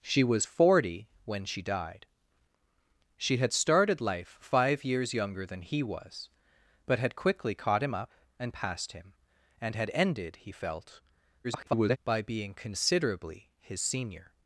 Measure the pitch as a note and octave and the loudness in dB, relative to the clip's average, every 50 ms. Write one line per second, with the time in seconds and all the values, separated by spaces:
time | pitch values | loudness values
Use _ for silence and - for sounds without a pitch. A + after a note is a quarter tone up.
0 | - - - C#3 C3 A#2+ A#2 G#2+ - - - - E3+ F3+ F#3+ F3 B2+ F2+ E2+ F#2 | -4 2 4 4 4 4 4 2 0 -2 4 6 8 8 8 6 4 2 -6 -8
1 | G#2+ _ _ _ _ - G#2 G2+ F#2+ - - G2+ F2+ G2 G2 F#2 E2+ E2 F2 G2 | -12 _ _ _ _ -6 -4 -4 -4 -6 -8 -6 -4 -2 -2 -2 -2 -6 -10 -16
2 | - _ _ _ _ _ _ _ _ _ _ _ _ _ _ _ _ _ _ _ | -20 _ _ _ _ _ _ _ _ _ _ _ _ _ _ _ _ _ _ _
3 | _ _ _ _ - - C3+ B2 C3 A#2+ - - - - D#3 F3+ G3+ G3+ F#3+ D3 | _ _ _ _ -2 0 2 2 2 0 0 0 2 4 4 4 6 4 2 0
4 | A#2+ G#2 F#2 F2 F2+ - - - - - - B2+ B2 C3+ D3 C3+ - C3 B2+ B2+ | 0 -2 -2 -4 -6 -12 -20 -20 -4 2 4 4 4 4 2 0 0 -2 0 0
5 | B2+ A2+ - A#2 G#2 G2+ G2 F#2+ F#2+ F2+ F#2+ F#2 F2 - D3 D3 C#3 A2 F#2 - | 0 0 0 -2 -2 -2 -4 -6 -6 -6 -8 -10 -6 -4 -2 -2 -2 -2 -4 -8
6 | - - - - - - _ _ _ _ _ _ _ _ _ _ _ - B2+ A2+ | -8 -12 -14 -14 -14 -16 _ _ _ _ _ _ _ _ _ _ _ 0 0 2
7 | B2 B2 - - - F3+ G3 - - A#2 G2 - - A2+ G#2 G#2+ C3+ C#3+ G#2+ F#2 | 2 -2 -4 0 0 0 0 2 -2 -4 -4 -2 2 2 2 2 2 0 -2 -4
8 | A2 _ _ _ _ _ _ _ B2 A#2+ - - - G2 F2 - - - - E2+ | -6 _ _ _ _ _ _ _ -8 -8 -6 -6 -6 -6 -4 -6 -8 -10 -10 -16
9 | F2 F#2+ _ _ _ _ _ _ _ _ _ _ A2+ A2 G#2+ A2 A2 - - - | -18 -18 _ _ _ _ _ _ _ _ _ _ -6 -6 -2 -2 -4 -2 2 2
10 | F#3 G3 D#3 A2+ F2+ E2 - - - G#2 F#2 - - E2+ D#2+ D#2+ - - - - | 2 2 0 -2 -6 -8 -10 -12 -16 -16 -12 -6 -6 -6 -6 -6 -10 -14 -20 -20
11 | _ _ _ _ _ _ _ _ _ B2 A2+ - - - A#2 A2 A2 G#2 - - | _ _ _ _ _ _ _ _ _ -6 -6 -6 -2 -2 2 2 4 4 2 0
12 | _ A#2+ A2+ A2 G#2 - A2+ A2 G#2 G2+ F#2+ - - A2 G2+ - - - F3 F3+ | _ -2 -2 -2 -2 -4 -6 -6 -6 -6 -10 -10 -10 -8 -6 -2 2 2 2 2
13 | D#3+ A#2+ G2 F2 - D#2+ - - _ _ _ _ _ - G2 F#2 - - - C3 | 2 0 -2 -4 -8 -12 -12 -14 _ _ _ _ _ -10 -8 -4 -4 -4 -2 -2
14 | B2+ G#2+ F#2 - F#2+ - _ _ _ | -4 -6 -8 -12 -16 -20 _ _ _